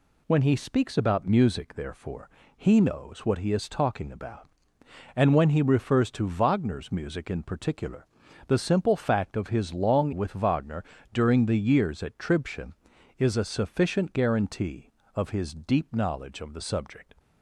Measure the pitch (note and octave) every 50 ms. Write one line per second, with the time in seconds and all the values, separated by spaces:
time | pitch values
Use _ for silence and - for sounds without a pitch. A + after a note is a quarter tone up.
0 | _ _ _ _ _ - E3 D#3 C3 C#3+ C#3+ C3 - - - C4 C4 - - D3+
1 | A2+ A2+ G2+ F#2+ - F#2 G#2+ A#2 B2+ A#2+ F#2+ F2 - _ - - C#2 C2+ - _
2 | - D2+ C2 - G#1+ _ _ _ - _ _ _ - F#3 A3 A3+ F#3+ B2 - -
3 | - - - - - A#2 G2+ F2 F#2+ G#2 G#2 G2+ - - - - D3+ B2 - -
4 | D#2 C#2 C2 - - A#2 A2+ - - _ _ _ _ _ _ _ _ _ - -
5 | - - - B2 C#3 C#3 C#3+ D3+ E3 D#3 D3 D#3 C#3+ C3 C3+ A#2+ - - C#3 B2+
6 | A#2+ - - - G#2+ F#2+ F2 F2 A2 C3 F#3+ G#3 D#3+ G#2+ D#2 C#2 - - - F2
7 | D2+ C#2+ D#2 F2 D#2+ - F#2 E2+ D#2 - F#2+ E2+ - D#3 D#3 - - C#2 B1 -
8 | - _ _ _ _ - - - - - C3+ B2+ - - E3+ F#3 - A#3 G#3+ -
9 | - - A2+ G2+ F#2 _ - A2 G2 - A2+ A2+ G2+ E2 E2 F2+ F#2+ G#2+ B2+ C#3+
10 | D3 D3 C#3 F2 G2+ G#2 - G2 G2+ G2+ E2+ D2+ C#2 D2 D2+ E2+ - - - -
11 | - _ - A#2+ A#2 A#2 B2 B2+ A#2 G#2+ A2+ G#2+ G2+ A2+ C#3 C#3+ G#2+ D#2+ D2+ -
12 | F#2+ D2+ _ - - - E3+ E3 C3+ - - - C2 B1+ - _ _ _ _ _
13 | _ _ _ _ C3 B2+ G2+ A#2 G#2 - - - G#2 - _ - F3+ F3 - G3
14 | F#3 - _ C3 B2+ A#2 A2+ A2 G#2 - - - - E2 C2 C2 - _ _ _
15 | _ _ _ G#2+ G2+ - - G2+ F#2 D#2+ D#2 D#2+ D2+ - B2+ D3+ E3 _ - A2+
16 | G#2+ F2+ D2 C2 C2 C2+ - - E2+ D2+ D2 D#2+ - - A2 E2+ C#2+ - - -
17 | - _ - _ _ _ _ _